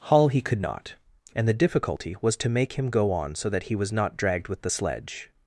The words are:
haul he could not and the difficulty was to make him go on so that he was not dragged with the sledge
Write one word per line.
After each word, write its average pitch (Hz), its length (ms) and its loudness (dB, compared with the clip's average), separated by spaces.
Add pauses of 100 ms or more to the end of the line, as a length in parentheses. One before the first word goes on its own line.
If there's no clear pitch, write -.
haul 151 240 6
he 127 120 2
could 110 200 -2
not - 340 -6 (420)
and 113 100 0
the 113 80 4
difficulty 110 680 0
was 110 160 2
to 120 120 -2
make 123 240 0
him 131 160 -2
go 104 220 2
on 78 240 -2
so - 140 -4
that 98 140 -2
he 110 120 -2
was 101 160 -2
not 107 240 -2
dragged 90 320 -2
with 95 140 -6
the 92 80 -2
sledge - 640 -6 (140)